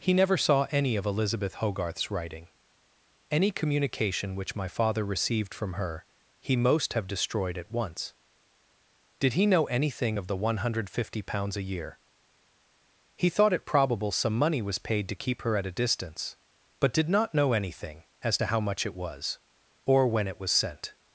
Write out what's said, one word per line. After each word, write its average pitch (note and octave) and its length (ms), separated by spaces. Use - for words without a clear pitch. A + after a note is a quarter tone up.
"He F#3 140
never F#3 200
saw C#3 360
any C#3 240
of G2 100
Elizabeth G2+ 480
Hogarth's F#2 560
writing. E2 380
Any F3+ 220
communication C3+ 840
which F#2+ 220
my G2 120
father A2 380
received G2+ 480
from F#2+ 200
her, F2 340
he - 160
most B2 380
have G#2+ 120
destroyed F#2 500
at F2 160
once." G#2+ 440
"Did B2+ 140
he F3+ 120
know F3+ 200
anything B2 520
of F#2+ 120
the G2 100
one G#2+ 220
hundred A2+ 300
fifty - 320
pounds G2+ 360
a G2+ 60
year?" F2+ 360
"He F3+ 120
thought G#3 240
it - 120
probable A#2+ 480
some A2 260
money D3 220
was G2+ 180
paid G#2 300
to G2+ 80
keep - 240
her A2 160
at F#2+ 100
a F#2 140
distance, - 560
but C3+ 140
did D#3 160
not G#3 260
know C#3+ 160
anything F2 540
as A2+ 140
to A2 120
how A2 140
much G#2 240
it G2 120
was, D#2+ 420
or C3+ 220
when A2 200
it F#2+ 100
was F#2+ 140
sent." - 400